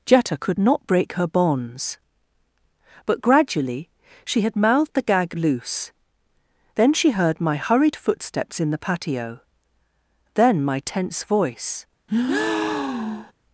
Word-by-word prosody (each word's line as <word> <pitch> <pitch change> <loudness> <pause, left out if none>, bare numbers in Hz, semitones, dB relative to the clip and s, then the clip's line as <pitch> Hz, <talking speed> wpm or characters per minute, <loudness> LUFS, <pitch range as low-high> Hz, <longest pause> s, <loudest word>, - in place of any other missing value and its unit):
Jetta 245 - +5
could 185 +7 -3
not 245 +9 +3
break 185 -1 +1
her 180 -1 0
bonds. 145 -8 -1 1.1
But - - -1
gradually 165 - +2 0.3
she 250 - 0
had 220 0 -2
mouthed 240 +10 +3
the 270 - +1
gag 185 -7 +1
loose. 150 -8 -2 0.8
Then 240 +7 +5
she 320 0 +4
heard 170 -8 0
my 155 -3 0
hurried 250 - +3
footsteps 425 - -4
in 160 -3 0
the 155 - -3
patio; 130 -11 -5 0.9
then 220 - +5
my 135 -1 -1
tense 185 +2 -4
voice. 185 - -2
180 Hz, 120 wpm, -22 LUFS, 150-230 Hz, 1.1 s, Jetta